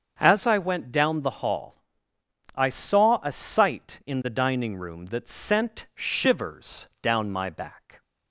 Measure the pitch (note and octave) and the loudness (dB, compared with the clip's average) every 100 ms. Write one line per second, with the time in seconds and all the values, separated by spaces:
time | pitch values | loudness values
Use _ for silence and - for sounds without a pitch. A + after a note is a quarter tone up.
0 | _ - D3+ G#3 A#3+ G#3 F3 F3+ B2+ C#3+ | _ 4 6 6 2 0 0 -4 -2 0
1 | D3+ D#3+ C#3 - A#2 F2 A1+ _ _ _ | 2 2 -2 -2 -2 -2 -6 _ _ _
2 | _ _ _ _ - - C3 - - G3+ | _ _ _ _ -14 -2 -2 -2 2 4
3 | A3 A#3 D3 - - - G3 G#2+ - - | 4 2 -2 -6 -2 2 2 2 -12 -18
4 | - C3 B2+ A2+ C3 B2+ A#2 F#2+ F2+ E2 | -4 -4 -2 0 0 0 -2 -6 -8 -10
5 | F2+ A#2 - - - G#3 A3+ - - - | -8 -8 -6 -8 0 0 0 -8 -20 -10
6 | - - C4 E3+ F2 D#2 - - - _ | -6 0 2 0 -4 -10 -16 -16 -16 _
7 | A#2 A2+ G#2 F#2+ F#2+ D#2+ D2+ - _ - | 0 0 0 -4 -6 -8 -12 -14 _ -20
8 | _ _ _ | _ _ _